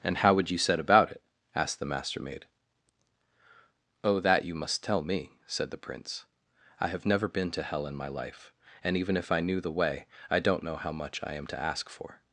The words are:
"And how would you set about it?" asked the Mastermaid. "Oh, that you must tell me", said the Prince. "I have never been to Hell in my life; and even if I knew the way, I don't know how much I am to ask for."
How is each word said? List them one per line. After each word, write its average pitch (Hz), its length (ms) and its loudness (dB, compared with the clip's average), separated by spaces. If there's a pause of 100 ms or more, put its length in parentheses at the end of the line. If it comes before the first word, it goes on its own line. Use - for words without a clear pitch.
"And 92 140 0
how 98 160 8
would 95 160 2
you 87 80 -2
set 85 220 0
about 95 320 8
it?" - 120 -16 (340)
asked 76 240 -2
the 71 60 -6
Mastermaid. 69 600 -6 (1600)
"Oh, 98 160 4
that 92 240 4
you 85 100 -6
must - 280 -4
tell 95 200 0
me", 80 280 -4 (160)
said - 240 -4
the - 60 -10
Prince. - 480 -12 (540)
"I 85 100 -2
have 87 160 -6
never 101 220 2
been 92 260 -2
to 78 100 -4
Hell 73 240 -4
in 71 100 -8
my 69 120 -8
life; 65 440 -10 (320)
and 90 120 2
even 92 200 2
if 87 140 -2
I 82 100 4
knew 92 200 0
the 82 100 -4
way, 78 360 0 (240)
I 87 80 4
don't 92 240 2
know 78 140 -4
how 78 160 -6
much 76 300 -8
I 73 120 -6
am 71 120 -8
to 62 120 -8
ask 78 300 -4
for." - 320 -16 (120)